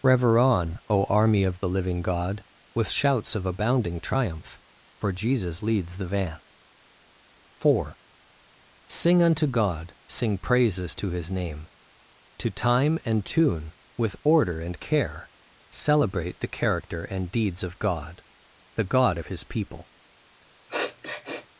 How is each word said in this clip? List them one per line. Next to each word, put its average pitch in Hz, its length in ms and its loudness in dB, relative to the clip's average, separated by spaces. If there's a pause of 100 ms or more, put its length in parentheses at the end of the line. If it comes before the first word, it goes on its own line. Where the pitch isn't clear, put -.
Rever 123 360 4
on, 92 480 2
O 98 160 4
army 107 400 4
of 92 160 0
the 92 100 0
living 90 320 0
God, 90 420 -2 (300)
with 117 160 0
shouts - 460 0
of 92 100 -2
abounding 95 560 0
triumph, 90 580 -4 (380)
for 101 140 -2
Jesus 95 500 -2
leads 92 360 -2
the 92 100 -4
van. 90 320 -2 (1200)
Four. 107 400 2 (920)
Sing 175 320 4
unto 165 240 4
God, 98 480 -2 (140)
sing 107 320 0
praises 117 560 2
to 98 160 -4
his 87 200 -4
name 82 360 -4 (720)
To 117 100 -2
time 131 560 2
and 110 180 0
tune, 85 500 0 (220)
with 113 280 0
order 117 360 2
and 87 200 -4
care, 85 500 -4 (400)
celebrate 101 720 0
the - 100 -6
character 87 540 -2
and 92 280 -6
deeds 104 320 -2
of 87 160 -8
God, 82 440 -4 (520)
the 113 80 0
God 101 360 2
of 85 100 -8
his 95 160 -4
people. - 480 -6 (1700)